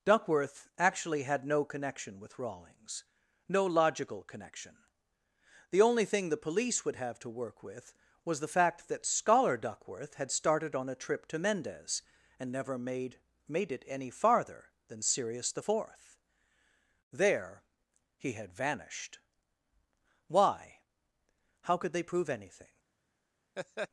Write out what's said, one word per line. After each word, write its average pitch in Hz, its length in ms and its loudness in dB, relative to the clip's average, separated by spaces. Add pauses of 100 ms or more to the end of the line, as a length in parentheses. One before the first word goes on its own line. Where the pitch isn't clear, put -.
Duckworth 160 640 2 (120)
actually 170 440 2
had 135 220 0
no 147 200 2
connection 135 540 -8
with 104 200 -16
Rawlings 95 640 -10 (460)
no 196 160 2
logical 160 580 2
connection. 90 540 -14 (960)
The 180 100 6
only 233 240 6
thing 185 240 0
the 151 180 -2
police 214 380 0
would 139 100 -2
have 123 240 -6
to 123 100 -10
work 113 320 -8
with 104 320 -14 (300)
was 160 160 -2
the 151 80 -4
fact 170 400 2
that - 180 -6
Scholar 214 520 4
Duckworth 107 560 -10
had 135 180 -4
started 156 420 2
on 131 140 -2
a 131 80 -6
trip - 320 -4
to 160 120 -4
Mendez 123 600 -4 (380)
and 131 100 -6
never 131 280 -4
made 127 400 -6 (320)
made 165 240 -2
it 120 120 -8
any 135 240 -8
farther 196 640 2 (160)
than 110 140 -12
Sirius 117 500 -2
the 147 120 -6
Fourth. - 580 -4 (920)
There, 123 520 0 (560)
he 135 140 -4
had 101 200 -10
vanished. 127 640 -8 (1080)
Why? 151 540 2 (800)
How 175 180 0
could 175 140 -4
they 170 100 -2
prove 175 260 -2
anything? 101 440 -8 (1200)